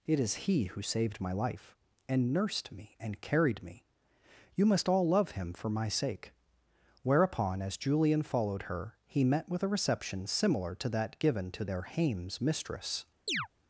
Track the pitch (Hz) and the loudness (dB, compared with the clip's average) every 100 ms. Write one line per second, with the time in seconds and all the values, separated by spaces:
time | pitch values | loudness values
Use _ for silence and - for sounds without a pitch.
0 | - 151 113 - - 180 90 - - 113 | 2 2 2 0 0 2 2 -4 -2 0
1 | 113 104 92 95 110 - - _ _ _ | 0 -2 -2 0 -2 -4 -14 _ _ _
2 | - 131 123 156 208 - - 98 104 _ | -2 2 2 2 0 -4 -8 -14 -14 _
3 | 110 101 - 147 156 107 87 - _ _ | -8 -6 0 2 2 0 -8 -16 _ _
4 | _ _ _ - - - 214 196 - 190 | _ _ _ -20 -6 2 4 4 4 4
5 | 170 190 196 101 87 - 113 107 110 - | 4 2 2 -4 -6 -4 -2 0 0 0
6 | 139 98 - _ _ _ _ _ _ _ | -2 -4 -12 _ _ _ _ _ _ _
7 | 123 143 185 - 98 95 95 - 135 151 | 2 4 4 2 0 0 -4 -4 0 2
8 | 156 156 147 127 107 98 - 90 101 _ | 4 2 0 -2 0 -4 -4 -6 -6 _
9 | _ 143 131 147 - 180 196 202 - 113 | _ 2 4 2 0 -4 -2 0 0 -2
10 | - 95 95 - 208 120 90 107 127 110 | -2 -6 -4 0 2 2 -2 -4 -2 -2
11 | 110 - 156 110 92 - 95 92 - - | -4 0 0 0 -6 -6 -4 -4 -4 -2
12 | 165 95 90 - 131 156 - 80 - - | 0 0 -6 -2 -2 -2 -6 -8 -6 -8
13 | - _ - 1077 - _ | -10 _ -6 -6 -6 _